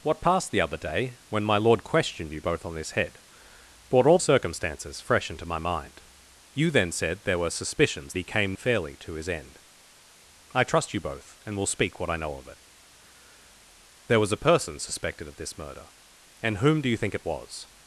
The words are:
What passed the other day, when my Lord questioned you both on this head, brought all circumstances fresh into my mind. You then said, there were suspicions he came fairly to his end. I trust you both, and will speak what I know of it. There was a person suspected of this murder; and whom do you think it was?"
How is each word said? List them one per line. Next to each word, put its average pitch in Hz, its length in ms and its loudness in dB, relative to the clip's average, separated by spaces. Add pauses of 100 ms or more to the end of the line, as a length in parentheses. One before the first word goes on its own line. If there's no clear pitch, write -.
What 151 180 0
passed 180 300 2
the 101 100 4
other 82 160 0
day, 107 420 -4 (100)
when 107 140 0
my 104 160 4
Lord 113 240 6
questioned 90 480 -2
you 76 100 -8
both 85 240 -2
on 87 80 -8
this 80 180 -8
head, 85 280 -2 (720)
brought 127 180 6
all 170 140 8
circumstances 82 800 0
fresh - 280 0
into - 160 -10
my 82 140 -4
mind. 82 420 -4 (520)
You 160 180 0
then 98 220 2
said, - 320 -4
there 90 140 0
were 85 100 0
suspicions 90 680 -2
he 90 80 -2
came 98 340 -2
fairly 87 400 -2
to - 160 -12
his 80 160 -6
end. 69 300 -10 (960)
I 127 120 4
trust - 280 0
you 101 80 -2
both, 69 440 -10
and 104 120 -6
will 98 100 0
speak - 320 -2
what 87 100 -4
I 82 80 -2
know 78 180 -6
of 65 120 -14
it. 64 100 -18 (1500)
There 117 100 8
was 104 140 4
a 101 40 0
person 139 420 2
suspected - 480 -8
of 73 100 -16
this - 200 -10
murder; 73 300 -14 (560)
and 107 160 -2
whom 151 220 4
do 135 80 0
you 117 80 2
think 104 180 -2
it - 100 -6
was?" 67 440 -8 (180)